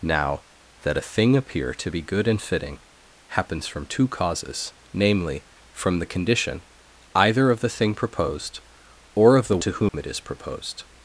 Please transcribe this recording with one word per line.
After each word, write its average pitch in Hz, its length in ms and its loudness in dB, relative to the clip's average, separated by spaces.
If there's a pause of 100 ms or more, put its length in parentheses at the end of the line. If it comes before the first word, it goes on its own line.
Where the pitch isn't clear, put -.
Now, 73 400 0 (420)
that 76 140 -2
a 76 100 -6
thing 117 280 4
appear 82 400 -2
to - 160 -8
be 82 100 -4
good 101 260 -2
and 107 140 0
fitting, 73 380 -6 (480)
happens - 400 -4
from 73 180 -10
two 131 220 0
causes: - 680 -6 (180)
namely, 92 540 0 (260)
from 90 280 -2
the 82 80 -4
condition, - 560 -2 (500)
either 113 380 4
of 117 80 2
the 120 100 -2
thing 107 240 0
proposed, - 680 -4 (520)
or 113 220 8
of 127 120 2
the 95 120 2
to 92 140 -2
whom 98 260 0
it 71 80 -8
is - 140 -8
proposed. - 640 -12 (200)